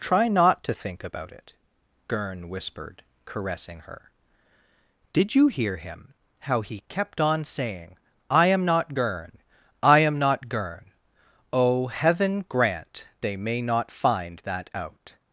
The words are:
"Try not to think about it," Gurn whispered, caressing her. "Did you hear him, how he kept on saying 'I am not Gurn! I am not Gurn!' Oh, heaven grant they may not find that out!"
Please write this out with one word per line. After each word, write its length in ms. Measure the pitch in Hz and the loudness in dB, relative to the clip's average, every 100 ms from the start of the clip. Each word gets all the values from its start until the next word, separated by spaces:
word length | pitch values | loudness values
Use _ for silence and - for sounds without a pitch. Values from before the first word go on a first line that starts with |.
"Try 280 | - 185 233 | 2 0 2
not 340 | 196 175 - | 4 4 4
to 100 | - | -4
think 300 | 113 98 90 | -6 -8 -10
about 280 | 90 - 80 | -10 -10 -12
it," 220 | 123 - _ _ _ _ _ - | -14 -20 _ _ _ _ _ -6
Gurn 420 | 110 101 92 87 | -6 -4 -8 -8
whispered, 540 | 92 - - 78 90 _ _ | -6 -6 -6 -14 -16 _ _
caressing 560 | - 110 95 87 - 85 | -10 -6 -6 -6 -8 -10
her. 300 | - - _ _ _ _ _ _ _ _ _ _ _ | -16 -18 _ _ _ _ _ _ _ _ _ _ _
"Did 220 | - 202 | 0 4
you 100 | 269 | 6
hear 320 | 285 - 107 92 | 4 4 -4 -4
him, 380 | 80 - - _ _ _ | -10 -14 -18 _ _ _
how 220 | - 123 | -2 -2
he 180 | 104 104 _ | -2 -10 _
kept 320 | 190 202 - | -6 -6 -2
on 220 | 156 156 | 0 0
saying 540 | 151 - 120 92 85 - _ _ _ | -4 -4 -4 -6 -14 -20 _ _ _
'I 200 | 147 180 | 4 4
am 180 | 190 | 4
not 300 | 180 165 156 | 2 0 0
Gurn! 460 | 131 117 87 82 - _ _ _ _ | -2 -2 -2 -10 -20 _ _ _ _
I 160 | 135 151 | 6 8
am 180 | 156 147 | 6 2
not 300 | 139 135 123 | 0 0 -2
Gurn!' 440 | 117 92 85 - _ _ _ _ _ _ | -4 -4 -10 -18 _ _ _ _ _ _
Oh, 360 | 127 123 127 127 | 2 4 2 -2
heaven 580 | - 160 175 196 196 190 | 2 2 4 0 0 -2
grant 600 | 123 117 85 87 - - _ | 0 2 0 -10 -18 -18 _
they 160 | 110 | -6
may 260 | 98 107 120 | -4 -4 -4
not 300 | 120 117 113 | 0 -2 -2
find 480 | - 131 104 87 87 | 0 0 0 -6 -10
that 240 | 98 92 - | -8 -8 -6
out!" 420 | - 80 _ - _ _ | -8 -10 _ -20 _ _